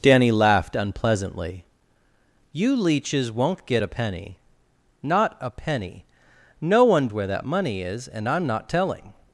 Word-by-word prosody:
Danny 130 -3 +7
laughed 105 -4 +4
unpleasantly. 95 -4 -3 0.8
"You 220 - +1
leeches 145 - 0
won't 130 +11 -2
get 115 -4 +1
a 105 - -3
penny! 100 -4 -7 0.6
Not - - +1
a - - -6
penny! - - -7 0.6
No 215 +10 +6
one 155 - +4
where 105 -2 -4
that 100 - -5
money 170 - -2
is, 100 +8 -8
and 110 +1 -8
I'm 170 +1 0
not 110 -3 -4
telling!" 180 +3 -3
120 Hz, 140 wpm, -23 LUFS, 100-155 Hz, 0.8 s, Danny